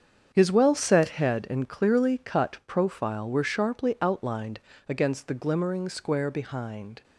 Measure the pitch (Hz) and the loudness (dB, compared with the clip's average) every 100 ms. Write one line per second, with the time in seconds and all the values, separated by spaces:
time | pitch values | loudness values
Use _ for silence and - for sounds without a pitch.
0 | _ _ _ - 185 196 277 294 - 180 | _ _ _ 4 4 6 4 4 4 4
1 | 156 - 139 117 - 131 131 - 196 240 | 4 0 0 0 -2 -4 -4 0 2 4
2 | 254 254 - 165 127 - - 180 185 - | 2 -2 -2 0 0 -4 -4 -2 -2 -2
3 | 110 107 110 131 143 - 214 240 254 233 | -4 -4 -2 -2 -2 -2 -2 0 -2 0
4 | 180 190 123 110 110 107 _ - - 131 | 0 0 -4 -4 -6 -10 _ -18 -8 -2
5 | 143 135 - 131 151 160 180 185 185 - | 0 -2 -6 -6 -2 -2 -2 -4 -6 -8
6 | - 143 143 147 131 131 117 107 101 117 | -4 -2 -2 -6 -8 -8 -8 -10 -14 -18
7 | _ | _